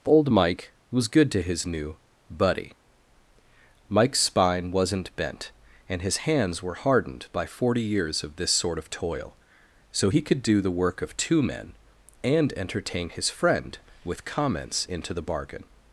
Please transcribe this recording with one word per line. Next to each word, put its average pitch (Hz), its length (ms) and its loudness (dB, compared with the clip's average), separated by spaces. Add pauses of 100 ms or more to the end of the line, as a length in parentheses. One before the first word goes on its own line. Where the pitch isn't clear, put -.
Old 147 280 6
Mike 90 420 4 (180)
was 120 180 2
good 156 240 6
to 98 80 2
his 87 260 -4
new 78 300 -6 (340)
"buddy." 87 420 0 (1160)
Mike's 110 320 4
spine 90 500 2
wasn't 92 460 0
bent - 340 -6 (380)
and 90 120 -4
his 92 160 -2
hands 113 460 0
were 90 120 -6
hardened 92 580 0
by 85 120 -2
forty 120 360 0
years 101 420 -2
of 78 140 -14
this 87 140 -2
sort 82 280 0
of - 100 -14
toil, - 480 -6 (540)
so - 180 2
he 113 140 4
could 139 220 0
do 107 180 4
the 95 100 0
work 90 300 -2
of - 160 -8
two 165 260 0
men, 60 360 -6 (440)
and 139 360 2
entertain 92 500 -4
his - 220 -6
friend 80 480 -2 (260)
with 85 220 -6
comments 95 600 -2
into 87 300 -8
the 85 80 -6
bargain. 78 420 -8 (280)